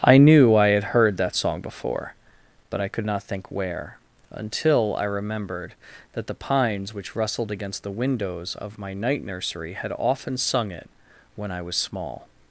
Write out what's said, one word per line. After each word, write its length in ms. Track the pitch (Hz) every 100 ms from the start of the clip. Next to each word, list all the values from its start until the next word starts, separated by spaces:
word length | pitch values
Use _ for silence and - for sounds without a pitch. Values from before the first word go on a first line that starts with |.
I 140 | - 135
knew 380 | 143 156 123
I 140 | 107 104
had 260 | 104 104
heard 220 | 120 110 92
that 180 | 92
song 260 | - 87 80
before, 540 | - - - - - - _ _ _ _ _
but 100 | 101
I 60 | 98
could 180 | -
not 160 | 104 101
think 300 | - 98 -
where 460 | 98 92 82 - - _ _ _
until 640 | - 107 - 160 139 107 -
I 40 |
remembered 720 | 104 101 104 110 98 90 90 - - - -
that 100 | -
the 80 | 110
pines 580 | - - 135 120 101 98
which 240 | 101 92
rustled 360 | 117 110 - 107
against 320 | 101 98 -
the 80 | 101
windows 680 | 101 131 123 98 87 92 -
of 200 | 104 104
my 140 | 98
night 300 | 98 117 139
nursery 540 | 73 92 - 85 82 95
had 120 | 104
often 460 | - 113 135 - 131
sung 340 | - 131 107
it 180 | 85 - _ _ - _
when 160 | - 101
I 100 | 90
was 140 | 87
small. 560 | 87 - 98 80 57 - _ _